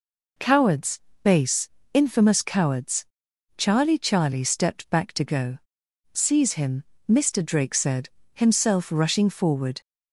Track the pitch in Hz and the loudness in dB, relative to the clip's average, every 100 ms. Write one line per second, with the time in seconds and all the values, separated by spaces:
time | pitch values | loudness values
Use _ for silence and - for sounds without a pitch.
0 | _ _ _ _ - 277 247 143 - - | _ _ _ _ 2 4 4 0 -4 -10
1 | - - 208 175 131 - - - _ 277 | -16 -2 2 2 2 -4 -6 -16 _ 0
2 | 285 - 214 202 - 202 156 131 131 - | 0 4 4 2 -2 -2 0 -2 -6 -8
3 | - _ _ _ _ - - 220 302 320 | -10 _ _ _ _ -6 0 2 2 0
4 | - 190 151 131 131 - 180 - - 165 | 0 0 0 -2 -4 -2 -2 -4 -4 -2
5 | - - 147 143 123 127 _ _ _ _ | -2 -6 -4 -2 -4 -10 _ _ _ _
6 | _ - - 294 254 - 135 131 - - | _ -6 0 2 0 -2 -4 -4 -8 -14
7 | - 233 - - 165 156 135 - 143 131 | 0 0 2 -4 -2 -2 -2 -2 -2 -4
8 | 131 _ - - 233 - 233 190 - 156 | -6 _ -20 0 2 2 0 0 -2 -2
9 | 160 - 208 - 170 139 131 127 _ _ | 0 2 0 0 -2 0 -4 -8 _ _
10 | _ | _